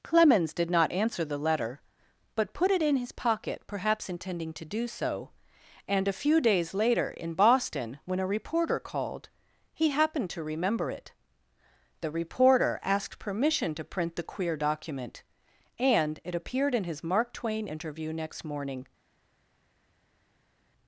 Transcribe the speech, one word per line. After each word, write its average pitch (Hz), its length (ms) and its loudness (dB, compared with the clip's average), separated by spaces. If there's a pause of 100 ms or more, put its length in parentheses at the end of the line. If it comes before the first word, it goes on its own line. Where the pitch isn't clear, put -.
Clemens 277 500 6
did 170 180 0
not 170 200 4
answer 196 320 0
the 147 140 -2
letter, 143 420 0 (560)
but 214 200 -2
put 381 160 2
it 370 100 2
in 294 160 2
his 247 140 -4
pocket, - 560 -2
perhaps 208 420 -2
intending 175 440 -6
to 160 120 -12
do 220 220 -4
so, 127 420 -4 (580)
and 196 200 0
a 196 60 0
few 302 280 2
days 196 320 2
later, 196 380 2
in 165 240 -6
Boston, 165 720 2
when 185 140 -2
a 190 60 0
reporter 214 540 -2
called, 135 500 -6 (440)
he 320 160 0
happened 285 420 0
to 165 120 -8
remember 165 460 -2
it. 98 220 -8 (920)
The 156 100 -4
reporter 165 720 4
asked - 360 -2
permission 208 560 0
to 156 80 -8
print 170 320 -4
the 165 80 -4
queer 170 340 -2
document, 147 680 -4 (540)
and 165 460 2
it 175 120 -6
appeared 254 400 -2
in 208 80 0
his 170 200 -6
Mark 196 280 0
Twain 220 360 -4
interview 156 480 -6
next 160 320 -8
morning. 139 420 -6 (2000)